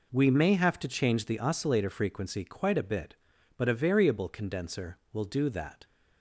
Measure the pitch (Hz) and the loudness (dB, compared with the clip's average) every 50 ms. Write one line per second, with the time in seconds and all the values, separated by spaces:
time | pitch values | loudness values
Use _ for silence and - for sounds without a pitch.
0 | _ _ 120 127 139 139 127 143 160 185 208 180 180 175 - - - 131 - - | _ _ 0 4 4 6 6 6 6 4 4 4 4 2 0 0 -8 -8 -4 0
1 | 139 123 113 117 104 - 110 - - 139 165 - - 156 127 107 98 95 - - | 2 2 2 0 0 -4 -4 -2 -2 -2 -4 -2 0 2 2 2 2 0 -2 -2
2 | 107 95 - - 98 87 - 104 90 - - - - 196 202 160 104 95 107 92 | -2 -2 -2 -6 -8 -6 -6 -8 -8 -8 -8 -4 -2 0 0 0 -2 -2 -4 -4
3 | 73 - - _ _ _ _ _ _ _ _ - 123 120 117 117 147 170 190 214 | -4 -8 -18 _ _ _ _ _ _ _ _ -2 0 0 0 0 0 2 4 4
4 | 202 151 113 101 95 - - - 107 95 101 92 85 85 - - 92 87 90 _ | 4 4 4 0 -4 -8 -6 -8 -6 -6 -4 -6 -8 -8 -8 -8 -10 -10 -12 _
5 | _ _ - 107 104 95 - 135 147 143 110 87 78 71 - _ - _ _ _ | _ _ -6 -6 -6 -4 -2 -2 -2 -2 -4 -6 -8 -8 -12 _ -20 _ _ _
6 | _ _ _ _ | _ _ _ _